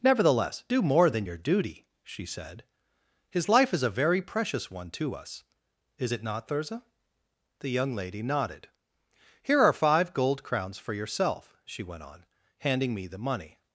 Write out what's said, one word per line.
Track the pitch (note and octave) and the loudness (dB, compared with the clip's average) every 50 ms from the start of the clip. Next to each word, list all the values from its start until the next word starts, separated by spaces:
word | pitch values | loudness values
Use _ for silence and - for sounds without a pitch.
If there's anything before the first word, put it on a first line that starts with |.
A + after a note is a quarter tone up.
| - | 6
"'Nevertheless, | C4 C4+ A3+ F#3+ D#3 C3 A#2 G2 D#2 - - _ | 4 4 6 6 6 6 4 2 -2 -6 -12 _
do | _ A#3+ C4 | _ 0 0
more | G3+ D3 C3+ D#3+ F3+ D#3+ | 2 4 6 6 6 6
than | A#2 A2 G2+ | 4 0 -2
your | F2+ E2+ | -4 -8
duty,' | E2 E2+ C#3+ F3 G#3 - - - - _ _ _ _ _ | -6 -2 0 0 0 0 -4 -8 -14 _ _ _ _ _
she | - - - F2+ | -16 -10 -10 -10
said. | - - - D#2+ D#2 E2+ G#2+ - _ _ _ _ _ _ _ _ _ _ _ _ _ | -8 -8 -10 -12 -12 -14 -18 -20 _ _ _ _ _ _ _ _ _ _ _ _ _
'His | - F3+ E3 | -4 -4 2
life | - G#3+ B3+ C4+ C4+ - | 4 4 4 4 4 2
is | C#3+ B2+ | 0 0
a | A2+ | 0
very | F#2 - C#3 D#3+ F3+ F#3+ | 0 0 0 2 0 0
precious | F#3 - - G#3+ G3 - - B2 - - | -2 -4 -4 -4 -4 -2 -4 -4 -6 -6
one | F#2 F2+ F2+ F2 | -10 -10 -10 -10
to | - - D3+ C3+ F#2+ | -6 -4 -4 -4 -4
us. | C#2+ - - - - _ _ _ _ _ _ _ _ _ _ _ | -6 -10 -14 -16 -16 _ _ _ _ _ _ _ _ _ _ _
"'Is | _ C3+ A2+ | _ -4 -2
it | A#2+ A2 | -2 -4
not, | A2 A2 G#2+ A2+ - | -4 -4 -6 -6 -4
Thirza?' | - D3 D3 D#3 - A3 A#3+ _ _ _ _ _ _ _ _ _ _ _ _ _ _ _ _ | -4 -4 -4 -4 -6 -10 -12 _ _ _ _ _ _ _ _ _ _ _ _ _ _ _ _
"The | - C3+ | -6 -2
young | B2 B2 C3 C#3 B2 | 0 0 0 0 -2
lady | G#2 F#2 F2+ F#2 G#2 | -4 -4 -6 -6 -6
nodded. | A2 B2+ C#3+ D3 B2 F#2+ D#2 C#2 - _ _ _ _ _ _ _ _ _ _ _ _ - _ _ | -4 -2 0 -2 -2 -4 -6 -14 -18 _ _ _ _ _ _ _ _ _ _ _ _ -20 _ _
"'Here | _ - C#4+ D4 | _ 0 4 6
are | A#3+ E3+ - | 6 6 6
five | - D#3+ D3+ D3+ E3 F3+ F3 - | 4 4 6 6 4 4 2 0
gold | C#3 B2+ C3 C#3 C#3 - | 2 2 2 2 0 -2
crowns | - B2+ G#2+ F#2+ F#2+ G2 | -4 -4 -4 -4 -6 -10
for | - - - G#2+ | -10 -8 -6 -4
yourself,' | G#2 G#2+ - - - F#3+ D#3 F#2+ - - _ _ _ _ | -4 -4 -6 -2 0 0 0 0 -4 -8 _ _ _ _
she | - - - | -14 -12 -10
went | G2+ F2 E2+ D#2+ D2 | -10 -10 -10 -12 -12
on, | C#2 D2 E2+ _ _ _ _ _ _ _ _ | -16 -18 -20 _ _ _ _ _ _ _ _
handing | - C#3+ C3 C3 C3+ B2 A#2 | -2 -2 0 0 0 -2 -2
me | G2 F#2 | -4 -6
the | F2 F2+ | -8 -10
money. | F#2+ A2+ C3+ C3 G#2 E2 D2 _ _ _ _ | -6 -4 -4 -4 -4 -6 -14 _ _ _ _